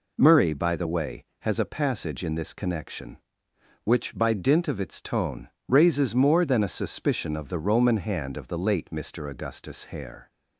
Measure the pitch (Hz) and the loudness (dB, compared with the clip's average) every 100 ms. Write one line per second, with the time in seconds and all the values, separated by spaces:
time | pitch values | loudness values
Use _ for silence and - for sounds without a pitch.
0 | _ - 143 160 87 73 85 82 82 85 | _ 4 6 8 4 2 -2 0 0 0
1 | 69 60 - _ 113 101 101 - 143 120 | -2 -6 -16 _ -2 0 -2 -2 -2 -2
2 | 80 71 85 80 78 - 95 82 - - | -6 -4 -2 -2 -4 -4 -4 -4 -6 -12
3 | 60 - _ _ _ _ _ _ - 120 | -12 -16 _ _ _ _ _ _ 0 0
4 | - - 113 107 107 160 165 101 95 - | 0 0 0 2 4 2 2 -4 -6 -8
5 | - 113 85 62 60 _ - 135 170 135 | -4 -2 -2 -4 -12 _ 2 4 6 4
6 | 127 117 139 165 151 123 101 - 95 - | 0 2 4 2 2 2 0 -2 -6 -2
7 | - 127 - 76 71 85 87 113 123 110 | -2 -2 -2 -4 -2 -2 2 2 4 2
8 | 85 90 67 67 67 85 98 98 - 78 | 0 -2 -2 -6 -6 -2 0 0 -2 -8
9 | - - 73 67 73 - 78 71 - 80 | -6 -8 -8 -6 -8 -10 -12 -14 -10 -10
10 | 64 55 - _ _ | -10 -14 -20 _ _